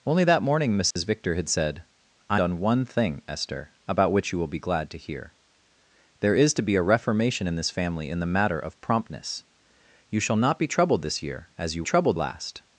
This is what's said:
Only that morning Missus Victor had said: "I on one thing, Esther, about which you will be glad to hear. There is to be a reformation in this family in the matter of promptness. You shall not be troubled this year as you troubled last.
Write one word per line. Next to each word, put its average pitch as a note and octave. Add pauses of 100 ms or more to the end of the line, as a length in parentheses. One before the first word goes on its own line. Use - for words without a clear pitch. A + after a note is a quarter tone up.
Only E3+
that E3
morning C#3
Missus F2+
Victor F#2+
had F2
said: D#2 (440)
"I G2+
on F2
one A#2+
thing, F#2+
Esther, D2 (180)
about F#2+
which G2+
you F#2
will E2+
be D2+
glad D#2+
to E2
hear. - (880)
There G#2
is D3
to A#2+
be G2+
a F2+
reformation A2
in E2+
this E2
family E2+
in F2
the E2+
matter F#2
of -
promptness. - (640)
You G#2+
shall A2
not C3
be D#3+
troubled D3+
this D2+
year C#2+
as E2
you E2
troubled F#2
last. - (160)